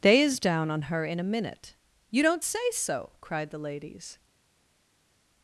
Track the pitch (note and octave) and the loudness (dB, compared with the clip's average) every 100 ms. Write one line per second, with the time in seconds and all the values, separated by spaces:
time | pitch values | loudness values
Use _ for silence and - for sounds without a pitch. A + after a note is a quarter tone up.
0 | G3 B3 D4 C4 G3 E3 D#3+ D#3 C#3+ E3 | 8 8 6 2 0 2 0 -2 -2 -4
1 | D#3 E3+ F#3 A3+ F#3 - - _ _ _ | -2 -4 -4 -4 -4 -10 -20 _ _ _
2 | _ A#3 D#4 E4+ - G#4+ B4 A4+ - C3+ | _ 2 2 2 -2 -2 -2 -2 -4 -4
3 | - - - D#3 D3+ D3+ D3 D3 D3 F3+ | -6 -18 -8 -6 -6 -8 -8 -8 -12 -16
4 | - - _ _ _ _ _ _ _ _ | -18 -20 _ _ _ _ _ _ _ _
5 | _ _ _ _ | _ _ _ _